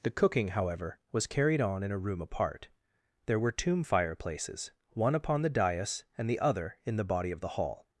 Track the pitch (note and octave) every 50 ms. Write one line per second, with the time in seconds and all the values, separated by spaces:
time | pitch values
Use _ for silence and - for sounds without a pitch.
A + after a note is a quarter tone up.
0 | - B2 - - G3+ F#3 - C3 G#2 F#2 F2+ G#2+ F#2 F2+ E2+ E2 E2+ E2 - _
1 | _ _ - A#2 A2 - - C#3+ C#3 D#3 D#3+ D3+ B2 G2 G2 F#2+ G2+ G2 G2+ F#2+
2 | F#2 G#2 G2 E2+ E2 - - - G2+ D#2 - - - - _ _ _ _ _ _
3 | _ _ _ _ _ - A2+ A2 A2+ A#2+ - - - F3 F3+ F3+ D#3+ - G#2 F2+
4 | F2 E2 E2 - - F2 D#2 D#2+ - - - - - - _ _ _ _ _ A2+
5 | A2 B2+ D3+ D#3 - - D3+ D3 D#3 D#3+ C3+ A#2 G2 F2+ F2 F2 G2+ - - -
6 | - _ _ - A2+ A2+ A#2+ - - D3 G#2+ F#2+ E2 - - _ _ C3 A2+ G#2+
7 | G#2 F#2 F#2 F2+ F2+ F2+ F2 D#2+ - E2+ - - E2+ C#2 G#1+ - - _ _ _